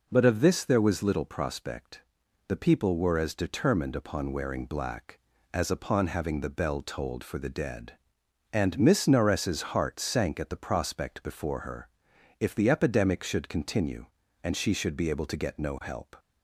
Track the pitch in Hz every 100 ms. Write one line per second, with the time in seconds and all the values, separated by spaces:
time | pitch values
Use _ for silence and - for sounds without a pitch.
0 | _ 127 123 110 160 185 - 120 107 90
1 | 101 92 69 - 67 - 62 58 _ -
2 | _ _ _ _ - 95 - 160 98 85
3 | 90 82 80 - 85 - 147 98 69 71
4 | - 76 69 69 67 65 64 73 64 58
5 | - - _ _ _ - - 92 - 104
6 | 90 87 80 76 71 69 80 71 - -
7 | 67 62 - 76 67 65 71 58 58 -
8 | _ _ _ _ _ 110 95 85 120 202
9 | - 131 104 95 - 82 - 110 69 -
10 | - 127 90 - 80 82 - 92 78 -
11 | 67 - - - 76 65 62 60 - _
12 | _ _ _ _ 110 - 107 156 151 110
13 | 95 87 - 92 - 85 73 92 76 58
14 | 58 _ _ _ 87 - - 95 92 71
15 | 82 73 78 76 76 - 73 67 - 62
16 | - - _ _